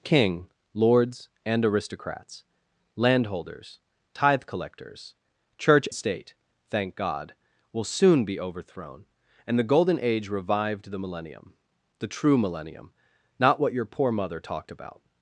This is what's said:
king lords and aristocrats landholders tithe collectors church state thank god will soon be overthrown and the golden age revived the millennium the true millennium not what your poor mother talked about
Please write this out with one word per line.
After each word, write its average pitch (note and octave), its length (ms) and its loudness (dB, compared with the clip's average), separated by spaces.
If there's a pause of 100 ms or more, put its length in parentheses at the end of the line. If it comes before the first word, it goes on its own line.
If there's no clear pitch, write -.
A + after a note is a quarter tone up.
king F#2+ 440 2 (260)
lords A#2+ 560 2 (160)
and A2+ 180 0
aristocrats - 800 -4 (520)
landholders G2 840 -2 (340)
tithe C#3 320 2
collectors - 680 -12 (440)
church D3 360 4
state - 420 -6 (340)
thank G2 260 -4
god D#2+ 400 -6 (380)
will A2+ 120 -6
soon E3+ 400 4
be F#2 140 -4
overthrown F2 680 -12 (400)
and A#2+ 140 0
the A#2 100 -2
golden E3 320 4
age A2+ 280 -2
revived G#2 600 -4
the G2 80 -8
millennium E2 540 -12 (460)
the A2 80 -6
true C#3+ 300 2
millennium E2+ 540 -4 (480)
not C3 200 4
what C3+ 140 0
your A#2+ 140 -4
poor C3 260 -2
mother F#2 260 -4
talked D#2+ 320 -10
about - 320 -16 (180)